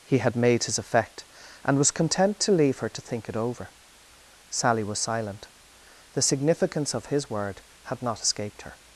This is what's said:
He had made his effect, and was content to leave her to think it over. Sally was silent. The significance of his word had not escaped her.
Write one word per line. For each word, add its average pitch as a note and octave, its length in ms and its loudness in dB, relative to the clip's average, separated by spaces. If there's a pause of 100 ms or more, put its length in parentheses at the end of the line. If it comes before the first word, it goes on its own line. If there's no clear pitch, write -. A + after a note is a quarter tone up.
He - 140 2
had A#2+ 180 2
made A#2+ 300 4
his A2+ 120 -2
effect, - 480 0 (380)
and C#3 140 2
was C#3 140 4
content F#3+ 500 2
to - 100 2
leave D3+ 280 4
her A2+ 100 -4
to - 120 -10
think - 280 -8
it - 60 -10
over. A2+ 360 -4 (800)
Sally A2+ 340 2
was G#2 160 -4
silent. A2 480 -4 (680)
The C#3+ 80 0
significance D3+ 720 0
of A#2 140 -6
his C#3+ 220 -2
word G2+ 320 -4 (220)
had - 180 -8
not A#2 200 -4
escaped - 420 -4
her. - 180 -16 (140)